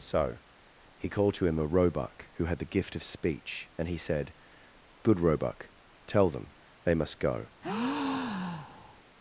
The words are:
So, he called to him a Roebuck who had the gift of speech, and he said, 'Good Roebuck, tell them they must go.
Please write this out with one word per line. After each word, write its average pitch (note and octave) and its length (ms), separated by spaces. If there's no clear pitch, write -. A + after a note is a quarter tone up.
So, C2+ 360
he F#2 120
called G2+ 260
to F#2+ 100
him D#2+ 140
a D#2 80
Roebuck D#2 680
who E2+ 100
had E2+ 120
the - 160
gift F#2+ 220
of E2+ 80
speech, - 760
and D#2+ 100
he F2 100
said, D2+ 360
'Good G#2 160
Roebuck, C#2+ 500
tell G2 220
them A#1+ 240
they E2+ 100
must D#2 240
go. A#1+ 320